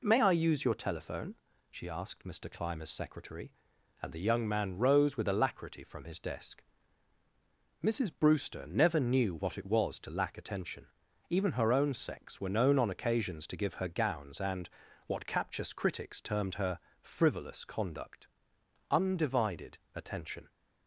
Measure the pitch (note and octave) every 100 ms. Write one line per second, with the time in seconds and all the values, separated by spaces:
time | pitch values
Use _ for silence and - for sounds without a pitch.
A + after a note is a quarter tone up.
0 | G#3+ A#3 G#3 E3+ E3 D3 B2 A2 G2+ E2
1 | - F2 C#3+ A3+ _ _ _ - F2 E2+
2 | F#2 - F#2 E2+ F2 - E2+ E2 D#2+ -
3 | E2 - - E2 - _ _ _ _ _
4 | - D#2+ G2 A#2 A2 G#2+ G2 F#2 B2+ C#3+
5 | D3 - G2 G2 B2+ - D#2+ - C2+ D#2
6 | D2+ D#2+ F2+ C2 - - _ _ _ _
7 | _ _ _ _ _ _ _ _ G#3 A3
8 | G#3+ - D3+ D#3 - D2 C#2 G2 E3 D#3+
9 | A#2+ C3 A2 D#2+ F#2 G2 F#2 A2 F2 -
10 | - E2+ F#2 - - G2 F2 - - _
11 | _ _ _ F3+ F#3+ A#2 A2+ C3 D3 B2+
12 | - - - - F#2+ G#2 C3 C#3+ A2+ F2+
13 | A#2+ A#2 G2 D#2+ - E2 G2+ - F2+ E2+
14 | A2 D2+ C#2+ C#2 G2 F#2 F2 - - -
15 | - - - F3+ - - F#2+ - F3+ -
16 | - - - G#2+ F#2+ - F#2 F2+ _ _
17 | - - D#3+ F#2 C#2+ - - - G2 D2+
18 | - - - _ _ _ _ _ _ D3+
19 | F#3+ F#3+ D3 B2+ A2 E2+ C2+ - _ F2
20 | - F#2+ D#2 - - _ _ _